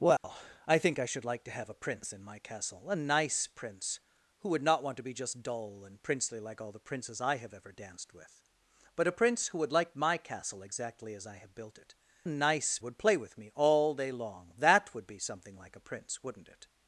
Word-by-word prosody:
"Well, - - +5 0.3
I 160 +1 +7
think 160 -2 +3
I 130 - 0
should 130 +1 -4
like 120 0 -4
to - - -12
have - - -8
a - - -12
Prince - - -5
in 100 -2 -16
my 105 +1 -15
castle, 110 - -7
a 205 - +1
nice 150 -3 +3
Prince, 95 -4 -6 0.4
who 210 - -7
would 160 -5 +1
not 160 +1 +5
want 135 -3 -5
to 130 - -10
be 130 0 -8
just 125 -1 -6
dull 110 -5 -7
and 100 +1 -21
princely 120 -4 -1
like 110 0 -11
all 110 -1 -10
the 110 - -17
princes 120 -1 -8
I 140 +4 +2
have 115 -5 -13
ever - - -17
danced - - -14
with, - - -22 0.5
but 170 - +3
a 175 0 +1
Prince 235 0 +4
who 175 - -6
would 155 -2 -1
like 170 +1 +3
my 155 +4 +3
castle 100 - -8
exactly 115 +2 -8
as 105 +1 -11
I 105 -2 -14
have 100 -1 -22
built 110 -2 -14
it - - -23 0.3
nice 150 -2 +3
would 120 +1 -11
play 215 -1 +6
with - - -10
me 105 -1 -16
all 150 +1 +6
day 135 -1 -3
long. 100 -9 -10
That - - +7
would - - -11
be 105 -2 -16
something 95 +1 -7
like 95 -1 -20
a - - -22
Prince, - - -8
wouldn't - - -11
it?" - - -21
120 Hz, 235 wpm, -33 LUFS, 105-150 Hz, 0.5 s, I